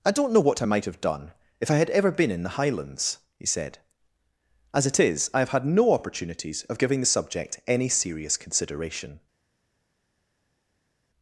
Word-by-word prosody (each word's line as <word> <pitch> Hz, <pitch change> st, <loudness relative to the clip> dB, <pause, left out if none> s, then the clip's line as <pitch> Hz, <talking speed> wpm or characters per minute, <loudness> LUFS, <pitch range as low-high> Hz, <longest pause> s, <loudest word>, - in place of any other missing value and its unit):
"I 200 Hz, -, +4 dB
don't 275 Hz, +2 st, 0 dB
know 220 Hz, -, +8 dB
what 145 Hz, -10 st, +2 dB
I -, -, 0 dB
might 105 Hz, -2 st, +1 dB
have -, -, -9 dB
done, 75 Hz, +1 st, -4 dB, 0.3 s
if -, -, -3 dB
I -, -, +5 dB
had 165 Hz, +2 st, +3 dB
ever 200 Hz, -1 st, +4 dB
been 170 Hz, 0 st, +2 dB
in 85 Hz, 0 st, -5 dB
the 95 Hz, -, -6 dB
Highlands," 120 Hz, -, -2 dB, 0.2 s
he -, -, -19 dB
said. -, -, -2 dB, 0.9 s
"As 140 Hz, -, +3 dB
it 135 Hz, -, +1 dB
is, -, -, +3 dB
I 130 Hz, -, +3 dB
have 130 Hz, 0 st, +1 dB
had 135 Hz, 0 st, 0 dB
no 220 Hz, +9 st, +5 dB
opportunities 85 Hz, -3 st, -4 dB
of 120 Hz, -, -7 dB
giving 135 Hz, 0 st, +1 dB
the 125 Hz, -, -2 dB
subject -, -, 0 dB
any 125 Hz, +1 st, +1 dB
serious 80 Hz, -10 st, +1 dB
consideration." 80 Hz, 0 st, -4 dB
125 Hz, 175 wpm, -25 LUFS, -, 0.9 s, know